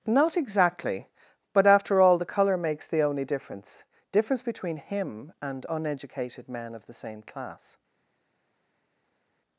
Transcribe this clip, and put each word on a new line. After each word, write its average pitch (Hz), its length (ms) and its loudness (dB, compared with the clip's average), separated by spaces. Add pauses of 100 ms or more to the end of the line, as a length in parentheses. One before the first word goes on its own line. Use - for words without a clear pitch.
"Not 269 280 2
exactly. 180 760 0 (420)
But, 196 140 6
after 196 340 6
all, 185 160 8
the 170 80 -2
colour 196 320 0
makes 160 320 -4
the 160 140 2
only 143 240 0
difference 131 580 -8 (300)
difference 226 280 2
between 175 360 -6
him 151 640 -8
and 135 260 -8
uneducated 143 800 -6
men 117 280 -10
of 110 100 -14
the 120 80 -18
same 110 300 -12
class." - 540 -14 (1800)